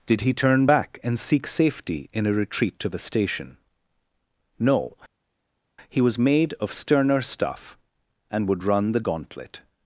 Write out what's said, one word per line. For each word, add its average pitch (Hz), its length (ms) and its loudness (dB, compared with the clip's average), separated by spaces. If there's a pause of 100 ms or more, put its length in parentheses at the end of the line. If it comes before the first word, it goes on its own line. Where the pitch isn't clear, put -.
Did 110 160 2
he 127 120 0
turn 131 340 2
back 139 380 2
and 120 160 -2
seek - 280 0
safety 90 680 -2
in 107 140 -2
a 104 60 2
retreat 104 460 -2
to 98 100 -4
the 87 100 -6
station? 76 580 -4 (1000)
No; 113 380 2 (920)
he 131 120 -2
was 120 160 2
made 147 380 2
of - 180 -6
sterner 139 480 2
stuff, - 560 -8 (540)
and 107 180 -2
would 95 140 -2
run 101 300 0
the 117 100 0
gauntlet. 80 640 -8 (220)